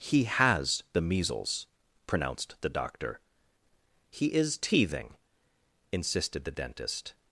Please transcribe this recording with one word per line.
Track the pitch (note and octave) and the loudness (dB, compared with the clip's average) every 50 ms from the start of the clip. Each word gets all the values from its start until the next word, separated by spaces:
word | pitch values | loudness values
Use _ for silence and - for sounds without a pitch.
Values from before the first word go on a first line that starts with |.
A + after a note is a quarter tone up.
"He | - - D3+ C#3+ B2 | 0 4 4 4 4
has | A2 - - C3 B2+ G#2+ D2+ C2+ - - - - _ - | 4 4 4 6 6 6 4 2 -2 -2 -4 -6 _ 0
the | F2 | 0
measles," | E2 E2+ F#2 F#2+ E2+ - B1 G#1+ G1+ - - - - _ _ _ _ _ _ _ _ | 2 2 2 0 0 0 -2 -4 -4 -6 -6 -8 -8 _ _ _ _ _ _ _ _
pronounced | - - F2+ C2+ C2 B1+ - - - - _ | -2 -2 -2 -2 -4 -4 -8 -10 -12 -10 _
the | - D2 | -6 -4
doctor. | C2+ D2 - - - _ - A1+ - - _ _ _ _ _ _ _ _ _ _ _ _ _ _ _ _ _ _ | -4 -4 -6 -6 -8 _ -8 -8 -8 -10 _ _ _ _ _ _ _ _ _ _ _ _ _ _ _ _ _ _
"He | - - D3 | -4 -2 -2
is | D3+ - D#3 D#3 D3+ - | 2 2 2 2 2 -2
teething," | - - - A3 E3 G#2+ D#2+ D2 C2 - - - _ _ _ _ _ _ _ _ _ _ _ _ _ _ _ | -4 0 4 4 4 6 4 0 -6 -6 -10 -18 _ _ _ _ _ _ _ _ _ _ _ _ _ _ _
insisted | - F2+ F2 - - F#2 - - - D#2 C#2 | -4 -2 -2 0 0 0 -2 -2 -6 -6 -8
the | C#2+ | -6
dentist. | C#2+ - C2+ A#1+ - - A#1+ - - - - - - _ _ _ | -6 -6 -8 -8 -8 -8 -6 -6 -6 -8 -10 -14 -20 _ _ _